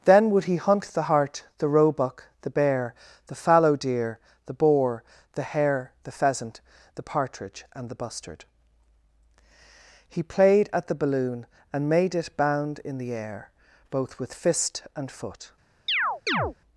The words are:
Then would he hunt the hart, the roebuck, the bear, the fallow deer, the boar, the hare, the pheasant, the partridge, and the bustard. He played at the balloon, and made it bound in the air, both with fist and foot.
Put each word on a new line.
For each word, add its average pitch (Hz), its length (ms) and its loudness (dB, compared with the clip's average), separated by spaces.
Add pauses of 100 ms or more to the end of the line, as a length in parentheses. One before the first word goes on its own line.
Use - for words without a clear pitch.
Then 208 260 8
would 196 140 2
he 180 100 0
hunt 196 300 0
the - 180 -6
hart, 147 420 0 (140)
the 160 80 0
roebuck, 147 580 2 (160)
the - 80 -8
bear, 131 460 0 (320)
the 139 80 -12
fallow 165 400 4
deer, 120 440 -4 (280)
the 135 60 -12
boar, 131 500 2 (300)
the 143 100 -6
hare, 139 500 -2 (100)
the 135 80 -14
pheasant, 127 480 -4 (360)
the 139 80 -12
partridge, - 720 -8
and 123 160 -14
the 120 80 -12
bustard. - 480 -12 (1600)
He - 160 -6
played 196 500 4
at 170 140 -4
the 160 80 -4
balloon, 131 520 -2 (240)
and 143 160 -2
made 175 280 2
it 165 200 -6
bound 147 440 -2
in 139 180 -10
the 123 160 -6
air, 107 380 -10 (400)
both 135 280 -4
with 127 140 -8
fist - 600 -2
and 143 160 -8
foot. - 400 -14 (1300)